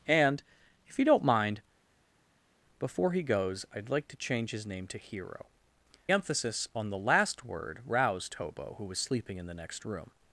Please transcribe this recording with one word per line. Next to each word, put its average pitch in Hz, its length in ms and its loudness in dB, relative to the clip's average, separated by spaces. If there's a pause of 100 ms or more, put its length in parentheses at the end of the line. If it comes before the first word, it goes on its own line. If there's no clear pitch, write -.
And, 147 340 6 (460)
if - 100 -6
you 269 80 4
don't 302 180 8
mind, 107 380 4 (1200)
before 180 320 0
he 180 100 0
goes 98 440 0 (100)
I'd 107 140 -8
like 143 180 0
to - 80 -16
change 113 360 -2
his 110 140 -6
name 92 220 -8
to - 100 -10
Hero." - 480 -10 (640)
Emphasis 156 640 0
on 107 160 -2
the 101 80 -2
last 139 480 2
word 98 420 -8
roused 117 480 0
Hobo, - 420 -8
who 107 80 -8
was 92 140 -6
sleeping 107 400 -4
in 87 80 -8
the 87 80 -10
next 82 320 -12
room. 95 240 -8 (220)